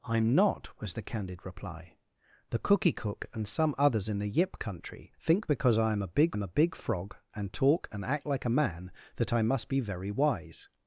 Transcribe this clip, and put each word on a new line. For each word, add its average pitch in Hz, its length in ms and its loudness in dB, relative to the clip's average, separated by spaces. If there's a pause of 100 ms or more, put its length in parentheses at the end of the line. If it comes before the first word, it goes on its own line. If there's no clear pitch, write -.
"I'm 113 300 2
not," - 460 0
was 101 160 -6
the 107 80 -6
candid 92 420 -8
reply. 85 520 -10 (520)
"The 120 80 0
Cookie - 340 4
Cook - 440 -6
and 110 120 -2
some 160 300 0
others 117 320 2
in 104 80 0
the 101 120 -2
Yip 139 280 0
Country 87 640 -8
think 190 280 2
because 123 320 4
I 110 140 2
am 104 120 0
a 92 120 -6
big 160 220 4
am 101 120 -2
a 92 120 -8
big 165 220 2
frog 98 400 -4 (180)
and 101 180 -4
talk 139 400 2
and 101 140 -6
act 139 200 -2
like 139 200 -2
a 120 120 2
man 90 340 -2 (240)
that 117 180 0
I 117 80 2
must 123 260 0
be 135 120 0
very 101 320 -4
wise. 101 580 -2 (160)